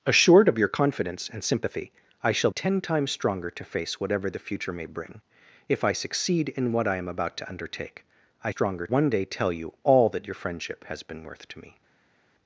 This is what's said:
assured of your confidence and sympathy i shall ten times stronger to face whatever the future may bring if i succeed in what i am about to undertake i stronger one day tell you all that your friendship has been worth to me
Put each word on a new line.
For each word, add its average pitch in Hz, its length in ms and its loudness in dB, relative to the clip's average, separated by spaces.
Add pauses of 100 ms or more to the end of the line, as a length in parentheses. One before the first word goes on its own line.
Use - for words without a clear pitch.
assured 185 440 8
of 127 100 2
your 104 100 4
confidence 98 600 -2
and 110 140 -12
sympathy - 480 -2 (320)
i 117 80 2
shall - 220 2
ten 190 260 0
times 151 320 -2
stronger 92 380 -2
to - 140 -12
face - 360 -6
whatever 98 300 -2
the 95 80 -10
future - 340 -8
may 85 140 -8
bring 82 340 -12 (480)
if 135 160 2
i 104 80 4
succeed - 580 -2
in 123 220 -2
what 113 160 2
i 95 80 0
am 90 120 -6
about 87 300 -4
to - 120 -10
undertake - 560 -10 (360)
i 110 100 -4
stronger 95 380 -2
one 135 240 2
day 98 160 0
tell 98 260 -2
you 80 300 -8
all 131 280 6
that 95 160 -6
your 95 100 -8
friendship - 480 -8
has 78 180 -10
been 80 200 -12
worth 76 260 -16
to - 100 -16
me - 180 -20 (680)